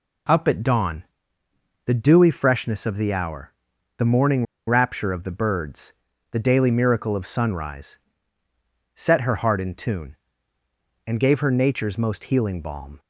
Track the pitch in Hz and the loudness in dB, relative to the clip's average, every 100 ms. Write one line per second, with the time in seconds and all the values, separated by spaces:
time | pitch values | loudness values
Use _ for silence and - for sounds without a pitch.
0 | _ _ - 160 - 92 123 120 92 80 | _ _ 0 2 2 0 0 0 0 -6
1 | - _ _ _ _ _ _ _ - 123 | -14 _ _ _ _ _ _ _ -2 2
2 | 143 170 175 - 135 123 - 107 113 101 | 6 8 6 4 0 0 -2 -4 -4 -2
3 | 107 95 85 73 69 _ _ _ _ _ | -2 -2 -4 -8 -16 _ _ _ _ _
4 | 117 123 143 135 120 _ - 120 123 - | 2 2 2 2 -2 _ 0 2 2 -2
5 | 101 90 92 87 113 92 76 - - _ | -4 -4 -6 -4 -2 -2 -4 -12 -20 _
6 | _ _ _ 117 120 131 127 117 123 117 | _ _ _ -2 2 2 4 2 2 0
7 | 113 101 90 - 117 90 76 69 - - | -2 -4 -4 -2 -2 -2 -6 -10 -16 -20
8 | _ _ _ _ _ _ _ _ _ - | _ _ _ _ _ _ _ _ _ -6
9 | - 165 123 107 113 101 92 87 - 95 | 0 2 2 0 0 0 -4 -6 -6 -6
10 | 71 - _ _ _ _ _ _ _ _ | -8 -18 _ _ _ _ _ _ _ _
11 | - 113 131 147 143 127 135 135 107 98 | -8 0 2 2 2 2 0 0 -6 -2
12 | 113 104 - 131 107 90 78 73 67 73 | -4 -4 -2 0 0 -4 -8 -10 -14 -18